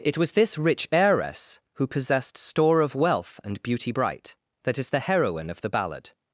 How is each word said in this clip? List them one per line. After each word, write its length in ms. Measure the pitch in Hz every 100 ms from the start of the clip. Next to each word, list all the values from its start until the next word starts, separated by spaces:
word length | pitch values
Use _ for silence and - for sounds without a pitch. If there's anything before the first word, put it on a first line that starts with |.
It 140 | 147 156
was 140 | 165
this 260 | - 220 -
rich 300 | 160 143 -
heiress, 680 | 165 202 156 71 - - - _
who 120 | -
possessed 500 | 135 139 131 135 -
'store 460 | - - - 156 160
of 140 | 151
wealth 440 | 135 165 117 - -
and 180 | 101 101
beauty 300 | 120 120 123
bright,' 480 | 117 113 69 - _ _ _
that 140 | - 123
is 140 | 123
the 100 | 143
heroine 500 | 151 190 123 80 80
of 120 | 87
the 80 | 110
ballad. 440 | 113 92 71 - _ _